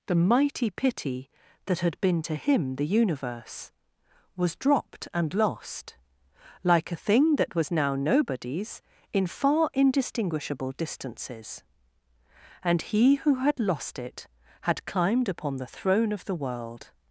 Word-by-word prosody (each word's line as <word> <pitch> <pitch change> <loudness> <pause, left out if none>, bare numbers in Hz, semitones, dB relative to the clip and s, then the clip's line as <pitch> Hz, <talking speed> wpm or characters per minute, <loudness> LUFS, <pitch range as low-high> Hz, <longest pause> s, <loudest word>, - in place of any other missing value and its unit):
The 180 - +1
mighty 240 - +3
pity 140 - -3 0.4
that 185 -2 0
had 170 -3 -1
been 175 -4 +2
to 155 0 -4
him 150 - +1
the 145 +1 -1
universe, 145 - -1 0.7
was 175 -2 0
dropped 280 -1 0
and 170 -1 -1
lost, 215 -2 -2 0.7
like 175 -1 +3
a 170 - -3
thing 280 - +4
that - - -1
was 165 -1 0
now 145 -5 +1
nobody's, 150 - -1 0.3
in 195 -2 +2
far 295 - +2
indistinguishable 195 - 0
distances; 125 -7 -8 1.0
and 175 -2 +2
he 245 +6 +5
who 280 0 +2
had 265 +2 +1
lost 185 -9 -2
it 125 0 -9 0.3
had - - -1
climbed 200 +6 +1
upon 145 -6 -4
the 130 -1 -7
throne 200 - +1
of 205 - -7
the 190 - -2
world. 120 -6 -7
175 Hz, 135 wpm, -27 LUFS, 145-235 Hz, 1.0 s, he